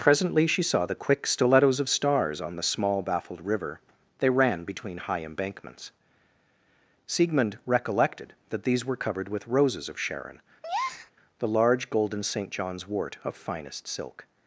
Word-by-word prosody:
Presently 155 +2 +5
she 175 +2 +3
saw 90 - +2
the - - -6
quick 140 - +2
stilettos 130 +1 +6
of 140 -2 -1
stars 140 - +2
on 85 - -7
the 85 - -8
small, 100 +2 +1
baffled 90 -1 -4
river; 105 +2 -3 0.4
they 130 - +4
ran 125 -9 +3
between 95 0 -8
high 85 -1 -4
embankments. 95 +5 -8 1.1
Siegmund 140 - +2
recollected 125 0 +1 0.2
that - - -6
these 125 -1 +1
were 130 -1 -2
covered 95 -5 -4
with 100 -1 -6
roses 135 +2 +2
of - - -10
Sharon, - - -5 1.0
the 120 - -2
large 120 +3 +3
golden 105 -1 0
Saint 100 -2 -2
John's 90 0 -6
wort 105 0 -4
of - - -5
finest - - -8
silk. - - -8
110 Hz, 155 wpm, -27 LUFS, 95-130 Hz, 1.1 s, stilettos